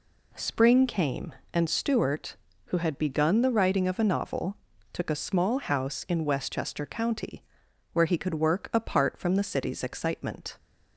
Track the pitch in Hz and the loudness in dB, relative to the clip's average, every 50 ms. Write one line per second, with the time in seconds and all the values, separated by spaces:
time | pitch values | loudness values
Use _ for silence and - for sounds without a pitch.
0 | _ _ _ _ _ _ - - - - - - 226 240 247 254 262 254 - - | _ _ _ _ _ _ -14 -10 -10 -8 2 4 6 6 8 6 4 2 2 0
1 | 165 139 123 123 - - - - - - - 170 170 160 - - - - 277 233 | 0 0 -2 -4 -8 -10 -12 -16 -20 -2 0 0 0 2 -2 -4 0 0 2 2
2 | 156 139 147 156 - - - - _ _ _ _ _ - - 175 165 160 147 - | 2 2 0 -2 -6 -14 -16 -18 _ _ _ _ _ -4 -2 0 0 -2 -2 0
3 | 156 143 131 151 147 156 190 226 240 262 240 220 185 185 185 190 185 185 180 - | -2 0 2 2 2 4 4 4 2 2 2 2 2 2 2 2 0 0 0 2
4 | 214 208 160 131 - - - 80 - 185 202 - _ _ _ - - _ - - | 2 2 2 0 -2 -2 -4 -4 -4 -4 -6 -8 _ _ _ -20 -20 _ -6 -4
5 | 175 - 151 - - - - 180 180 208 247 277 - - 147 135 131 139 - - | -2 -2 -2 -4 -2 -2 0 0 2 2 0 -2 -2 -2 -2 -2 -2 -4 -6 -8
6 | - - 175 165 160 147 139 135 - - - 147 143 - - - 147 - - - | -4 -2 -2 0 2 0 0 0 -2 -4 -4 -4 -4 -4 -6 -8 -8 -6 -4 -4
7 | 226 233 226 - - - - - _ _ _ _ _ _ _ _ _ _ _ 170 | -2 -2 -2 -4 -6 -10 -10 -16 _ _ _ _ _ _ _ _ _ _ _ 0
8 | 165 160 180 165 - 185 160 151 156 156 170 202 - - - 226 - - - 156 | 2 2 2 0 0 -4 -2 0 2 2 2 0 -2 -2 -2 -2 -2 2 2 2
9 | 139 - - - - 175 185 196 202 - - 139 - 127 131 - - 123 - - | 2 2 -2 -2 0 2 2 2 0 0 -4 -4 -2 -2 -4 -4 -6 -8 -6 -4
10 | - 165 170 _ - 113 - - - - - _ _ _ _ _ _ _ _ | -4 -4 -4 _ -6 -8 -8 -8 -12 -16 -16 _ _ _ _ _ _ _ _